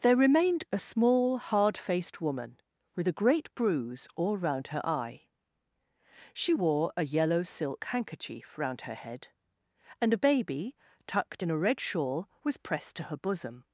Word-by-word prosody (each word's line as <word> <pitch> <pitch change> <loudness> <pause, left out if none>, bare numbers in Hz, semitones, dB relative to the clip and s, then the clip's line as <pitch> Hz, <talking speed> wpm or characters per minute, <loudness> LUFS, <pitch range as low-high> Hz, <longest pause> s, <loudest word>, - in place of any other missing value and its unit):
There 245 0 +7
remained 320 +7 +6
a 200 - 0
small, 250 +5 +3
hard 210 -3 +3
faced 180 -2 -3
woman 125 -6 -4 0.3
with 175 - -2
a 180 - +3
great 250 - +2
bruise 135 - -1
all 200 +5 0
round 145 -7 -2
her 150 0 -4
eye. 140 -8 -3 1.1
She 345 - +1
wore 165 - +2
a 175 - +1
yellow 160 +3 +2
silk 155 -5 -4
handkerchief 245 -2 -6
round - - -3
her - - -8
head, - - -11 0.7
and 230 -1 +3
a - - +4
baby, 240 - +1 0.3
tucked - - -2
in 180 - -1
a 160 - +1
red 205 - +2
shawl, 160 +1 -2 0.2
was 290 -2 -1
pressed 155 -3 -5
to 170 - -3
her 155 - -7
bosom. 130 -12 -5
180 Hz, 160 wpm, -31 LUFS, 150-245 Hz, 1.1 s, There